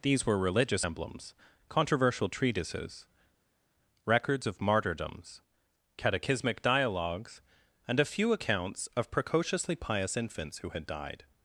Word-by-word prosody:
These 135 -5 +3
were 105 -2 +3
religious 95 +1 +2
emblems, 85 -2 -6 0.4
controversial 145 -5 +3
treatises, 120 - -3 1.0
records 125 +4 +3
of 105 -6 -4
martyrdoms, 100 -5 -1 0.6
catechismic 130 -4 0
dialogues, 105 -10 +1 0.5
and 120 +4 +3
a - - +8
few 215 +10 +2
accounts 100 - -1
of - - -1
precociously 170 +1 0
pious 100 -4 -2
infants 95 -10 -5
who - - -9
had - - -8
died. - - -8
120 Hz, 115 wpm, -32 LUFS, 95-140 Hz, 1.0 s, a